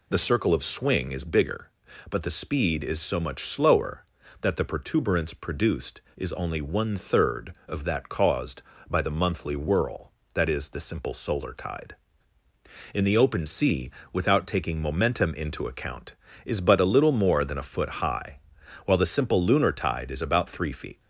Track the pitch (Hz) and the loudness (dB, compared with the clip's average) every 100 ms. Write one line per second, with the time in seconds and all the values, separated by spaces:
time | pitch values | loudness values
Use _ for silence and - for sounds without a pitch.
0 | _ 98 - 120 101 80 - - 135 98 | _ 0 4 2 4 2 2 2 2 0
1 | 64 67 73 104 80 - - _ _ - | -2 -6 0 0 0 -4 -16 _ _ -20
2 | - 98 - - - 143 98 78 69 80 | -6 -4 0 -2 0 0 0 0 -2 -2
3 | - 90 80 67 - - 151 92 - - | -2 -2 -4 -4 -4 2 4 4 2 -12
4 | _ _ - - 98 85 78 80 - 156 | _ _ -20 -4 -4 -2 -4 -4 -2 -2
5 | 113 87 80 - - 73 110 69 - - | 0 -2 -2 -8 -8 -2 0 0 -6 -12
6 | _ - 85 - 87 80 71 95 110 98 | _ -8 -6 -4 -2 -4 -2 -2 -2 -4
7 | - 113 73 58 58 - - 78 78 73 | 0 2 2 -2 -12 -18 -10 -6 -4 -6
8 | - - 95 64 67 - _ - - 82 | -6 2 2 2 -4 -10 _ -20 -4 -2
9 | 76 78 90 87 73 73 78 98 67 52 | -2 0 -2 -2 -6 -4 0 0 0 -6
10 | - _ _ - 80 71 - 71 - 78 | -16 _ _ -2 0 0 -4 -2 -2 -2
11 | 67 64 - 73 65 - 50 50 - - | -6 -4 -2 -4 -4 -10 -10 -10 -12 -20
12 | _ _ _ _ _ _ - - - 104 | _ _ _ _ _ _ -20 -20 -6 0
13 | 98 107 131 92 76 - 147 71 64 - | 2 4 4 4 4 4 4 0 -4 -14
14 | - 92 95 98 92 98 85 80 78 78 | -6 -2 2 2 2 -2 -2 -2 -2 0
15 | 117 120 85 78 78 - 60 - 65 60 | 0 2 -2 -2 -6 -6 -8 -8 -10 -10
16 | - _ - - - 107 92 95 92 123 | -14 _ -20 -16 -4 2 6 6 6 4
17 | 151 127 95 76 71 71 - - 69 - | 4 4 4 2 0 -4 -6 -6 -6 -4
18 | 80 57 - - _ - - - - 92 | -4 -4 -8 -18 _ -20 -20 -10 0 4
19 | 95 - 127 101 87 147 110 - 71 60 | 4 2 4 2 4 4 4 0 -2 -4
20 | 64 65 73 85 - - 80 65 50 - | -6 -6 0 0 0 -4 -6 -6 -14 -16